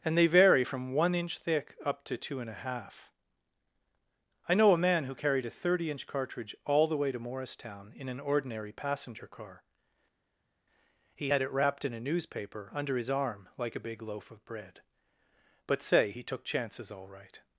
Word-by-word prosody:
And 160 0 0
they 170 0 +8
vary 180 -5 +9
from 130 0 -4
one 170 +5 +3
inch 175 -1 -2
thick 160 -4 -2
up 140 0 -3
to - - -4
two 140 -3 -5
and 120 -2 -7
a 110 - -10
half. 125 -5 -8 1.4
I 175 - +4
know 210 -1 +8
a 170 0 +2
man 175 -5 +4
who 135 +1 -7
carried 135 -2 0
a 115 - -5
thirty 175 -3 -1
inch 140 - -7
cartridge 125 -5 -5
all 150 +2 +5
the 155 -1 -1
way 145 -1 0
to 125 - -6
Morristown 120 -4 -8
in 135 - -10
an 125 +1 -6
ordinary 130 -7 -2
passenger 140 -2 -6
car. - - -15 1.5
He 145 - -4
had 140 -1 +3
it 130 - -2
wrapped 140 +1 +1
in 140 -4 -2
a 115 - -7
newspaper, 115 - -5
under 145 -3 -2
his 120 +2 -2
arm 125 -9 -2
like 120 -2 -4
a - - -7
big 115 0 -8
loaf 105 -2 -9
of 110 -1 -20
bread. 105 -5 -12 0.9
But - - +1
say, 100 - +5
he 125 +3 -10
took 130 - -7
chances, 115 -2 -3
all 95 -2 -13
right." 95 0 -17
130 Hz, 190 wpm, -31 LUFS, 115-145 Hz, 1.5 s, vary